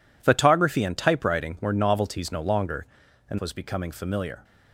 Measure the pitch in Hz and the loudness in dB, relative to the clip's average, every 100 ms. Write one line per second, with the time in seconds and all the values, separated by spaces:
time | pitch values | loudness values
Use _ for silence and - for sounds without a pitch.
0 | _ _ - 123 147 165 170 - 98 85 | _ _ 2 6 6 6 2 0 -2 2
1 | - 165 95 85 80 85 104 101 104 104 | 2 2 0 0 -2 -6 -2 0 2 2
2 | 101 95 87 87 80 104 92 76 - _ | 0 -4 -6 -4 -2 -2 -2 -6 -10 _
3 | _ _ _ 98 90 - 90 95 87 - | _ _ _ -6 -6 -8 -6 -6 -6 -6
4 | 87 101 87 - - _ _ | -4 -4 -4 -10 -18 _ _